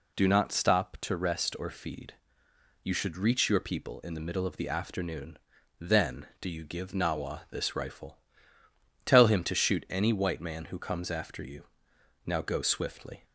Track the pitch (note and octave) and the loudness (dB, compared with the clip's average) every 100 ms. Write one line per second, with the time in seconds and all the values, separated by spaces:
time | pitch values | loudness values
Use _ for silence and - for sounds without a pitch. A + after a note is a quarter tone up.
0 | _ - F#2+ G2+ - - - F#2 F#2 - | _ 2 6 6 4 0 4 4 2 -10
1 | - F2 F2+ E2 - - E2+ - D#2+ C#2+ | -6 -2 0 -2 -4 -4 -8 -8 -10 -10
2 | C#2 - _ _ _ _ _ _ F#2+ F#2 | -12 -20 _ _ _ _ _ _ -4 -2
3 | F#2+ E2 G#2 B2 - G2 - E2 - B1 | -2 0 2 2 2 2 2 -4 -4 -10
4 | F2 D#2+ D#2+ E2+ F#2 - C#2 D#2+ G2 - | -8 -6 -4 -2 -2 -4 -4 -4 -4 -6
5 | F2 D#2 D2+ E2 _ _ _ _ F2 G#2+ | -6 -6 -10 -14 _ _ _ _ 2 4
6 | E2 B1+ - _ F#2 E2 D2+ E2+ F#2 G2 | 4 -4 -14 _ -6 -6 -6 -8 -4 0
7 | F2 D2+ C#2+ D2 - C#2+ - C#2+ C#2 - | 0 0 -4 -8 -10 -6 -4 -4 -6 -10
8 | D2+ - _ _ _ _ _ _ _ _ | -16 -16 _ _ _ _ _ _ _ _
9 | - B2+ A2+ G2+ E2+ F2+ - F#2 - F#2 | 8 8 10 6 2 -2 2 0 0 0
10 | G#2+ G#2 G2 D#2+ F2 D#2+ D#2+ F2+ - F2 | 2 2 0 0 -4 -6 -6 -8 -4 -4
11 | F2 E2 - - C#2+ C#2+ - _ _ _ | -2 -6 -6 -10 -10 -12 -16 _ _ _
12 | _ _ - E2+ - E2 - - - - | _ _ -2 -2 0 -2 -2 -2 -4 -6
13 | - - _ | -16 -16 _